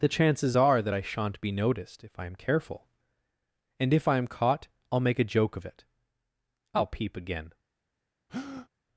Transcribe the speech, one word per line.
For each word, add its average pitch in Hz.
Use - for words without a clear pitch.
"The 147
chances 143
are 127
that 101
I 98
sha'n't 104
be 104
noticed 101
if -
I 90
am 90
careful; -
and 131
if 156
I 135
am 123
caught 127
I'll 127
make 123
a 127
joke 110
of 92
it. -
I'll 107
peep -
again." 85